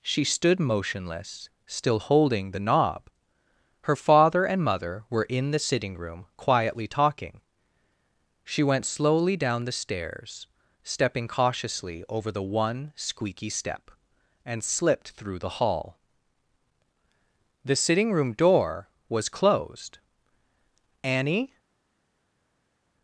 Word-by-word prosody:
She 150 - 0
stood 175 +6 +3
motionless, 100 - -4 0.2
still 110 - -1
holding 120 -9 +3
the 95 - -7
knob. 100 - +2 0.8
Her 150 - +1
father 155 +6 +6
and 190 -2 0
mother 95 - -2
were 110 -3 0
in 130 +3 -2
the 155 - +1
sitting 110 -10 -2
room 85 +2 -12
quietly 115 -4 +1
talking. 145 +5 -1 1.0
She 150 - -1
went 135 -2 +2
slowly 160 +6 +2
down 120 -6 -1
the 125 - -5
stairs, - - -7 0.4
stepping 125 -1 -1
cautiously 115 -9 -2
over 110 0 -4
the 105 - -6
one 110 +8 -3
squeaky 105 -4 -6
step, - - -6 0.5
and 115 -2 -7
slipped - - +1
through 95 -3 -10
the - - -7
hall. - - -2 1.7
The 140 - +1
sitting 175 - +3
room 145 - +1
door 175 - +3 0.2
was - - -2
closed. - - 0 1.0
"Annie?" 150 - 0
125 Hz, 110 wpm, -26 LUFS, 105-150 Hz, 1.7 s, father